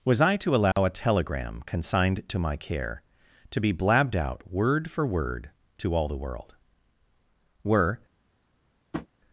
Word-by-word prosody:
Was 125 0 +4
I 160 +6 +6
to 190 -8 +1
allow 95 -4 +4
a 95 - +4
telegram 65 -9 -1
consigned 95 +3 0
to 95 - -3
my 80 -4 -1
care - - -6 0.5
to - - -1
be 105 -1 +3
blabbed 110 - +3
out 70 -7 -3
word 135 - +1
for 160 -2 -1
word 60 - -4 0.3
to 85 - -2
all 80 -2 +1
the 75 - -6
world?" 65 -3 -10 1.1
"Were - - +3
95 Hz, 140 wpm, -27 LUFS, 75-120 Hz, 1.1 s, I